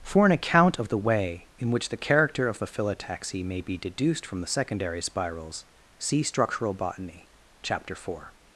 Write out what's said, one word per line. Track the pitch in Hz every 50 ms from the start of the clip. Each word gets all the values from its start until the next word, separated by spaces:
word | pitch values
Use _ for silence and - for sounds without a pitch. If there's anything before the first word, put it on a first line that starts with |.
For | - - - 190 208
an | 202
account | 175 - - - - 170 175 185 - -
of | 117 -
the | 120
way | 104 98 113 113 107 95 87 85 87 - - _ -
in | 123 117
which | 120 117 - -
the | 120
character | - - - 143 151 156 143 - - 127
of | 120 104 -
the | 107
phyllotaxy | - - - 107 104 98 - - - 90 - - - - 95 90
may | 92 92 92
be | 87 - 95
deduced | 87 - 95 90 - 131 160 160 - -
from | - 98 92
the | 87
secondary | - - 139 131 - - 98 95 87 82 87
spirals, | - - - 101 90 85 82 82 80 80 80 - - _ _ _ _ _ _ _
see | - - 143 151 147
Structural | - - - 120 - - - 120 104 95
Botany, | 95 98 87 - - 95 85 85 87 - _ _ _ _ _ _ _
Chapter | - - - 80 - - 92
four. | - - - 87 78 76 - - _ _ _ _